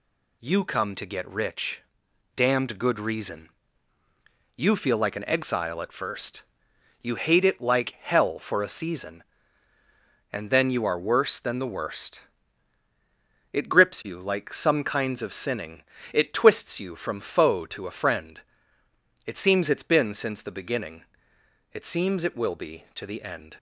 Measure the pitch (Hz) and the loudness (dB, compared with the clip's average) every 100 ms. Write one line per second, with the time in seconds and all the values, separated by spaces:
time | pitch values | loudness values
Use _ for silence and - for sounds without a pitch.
0 | _ _ _ _ 117 196 190 123 104 95 | _ _ _ _ 0 0 2 0 0 -2
1 | 92 95 90 98 101 - - - _ _ | -6 -6 -4 -4 -4 -4 -8 -8 _ _
2 | _ _ _ - 127 135 131 98 123 110 | _ _ _ 0 2 2 -2 0 0 0
3 | 107 110 98 80 80 _ _ _ _ _ | -4 -4 -6 -10 -16 _ _ _ _ _
4 | _ _ _ _ _ - 160 220 139 110 | _ _ _ _ _ 0 2 2 2 2
5 | 107 - - 170 - 98 85 85 85 - | 2 -2 -2 -2 0 -2 -2 -4 -8 -6
6 | 95 101 - - _ _ _ _ _ _ | -8 -6 -10 -10 _ _ _ _ _ _
7 | 117 113 - 170 185 - 120 123 123 - | -6 -4 4 4 4 2 2 2 0 -10
8 | - 165 104 80 - 104 101 - 160 151 | 2 4 4 0 -2 -2 0 -2 -2 -4
9 | 82 85 _ _ _ _ _ _ _ _ | -8 -14 _ _ _ _ _ _ _ _
10 | _ _ _ 107 104 131 131 123 104 90 | _ _ _ -8 0 2 2 2 0 -2
11 | 95 123 143 - 127 123 131 92 78 - | 2 2 2 -4 -4 -4 -4 -4 -4 -6
12 | - - - _ _ _ _ _ _ _ | -8 -10 -20 _ _ _ _ _ _ _
13 | _ _ _ _ _ 143 - 170 180 - | _ _ _ _ _ -4 4 6 6 4
14 | 104 87 95 101 - - 160 147 139 143 | -4 -6 -2 -4 -2 0 2 2 0 0
15 | 131 127 107 - 147 120 80 80 _ - | 0 -2 -4 -2 -2 -4 -6 -14 _ -20
16 | - - 156 - 226 214 - - 95 85 | -2 0 0 6 6 6 -4 -6 -8 -6
17 | - 101 - - 151 95 80 - 92 - | -6 -6 -2 4 4 4 -4 -8 -8 -2
18 | 143 110 80 80 _ _ _ _ _ _ | 0 0 -6 -20 _ _ _ _ _ _
19 | _ _ - - 196 190 147 143 - 165 | _ _ -8 0 4 4 4 0 4 2
20 | 110 101 113 104 - 98 92 120 80 82 | 2 -2 -6 -6 -8 -10 -4 -4 -4 -14
21 | _ _ _ _ _ _ _ - - 170 | _ _ _ _ _ _ _ -8 -4 0
22 | 185 190 160 120 113 85 80 80 - - | 0 0 -2 -2 -4 -2 -10 -12 -14 -12
23 | 98 110 104 80 78 - | -10 -10 -10 -12 -14 -20